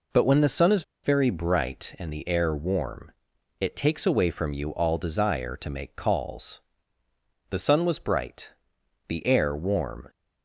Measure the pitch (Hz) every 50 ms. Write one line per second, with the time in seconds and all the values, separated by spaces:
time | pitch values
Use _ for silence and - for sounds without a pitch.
0 | _ _ _ 123 - 120 139 147 151 143 - - 170 190 214 190 - _ _ _
1 | _ - 143 139 139 127 98 80 85 85 90 80 65 64 64 _ - - - -
2 | 90 80 76 76 73 87 87 85 85 80 78 73 76 90 98 90 69 57 53 -
3 | - 78 _ _ _ _ _ _ _ _ _ _ 95 90 - - - 147 160 -
4 | - 196 147 113 92 87 - - 85 73 71 71 71 76 - - 85 82 82 80
5 | 82 85 78 104 104 104 78 65 62 62 64 - - 78 69 69 69 - _ -
6 | - 113 98 73 64 - - - - - - - _ _ _ _ _ _ _ _
7 | _ _ _ _ _ _ _ _ _ _ - 92 - - 143 160 175 175 165 -
8 | - 113 92 69 64 - _ - - - _ _ _ _ _ _ _ _ _ _
9 | _ - 85 82 - 123 131 113 78 73 71 76 82 95 101 90 73 60 57 57
10 | - - _ _ _ _ _ _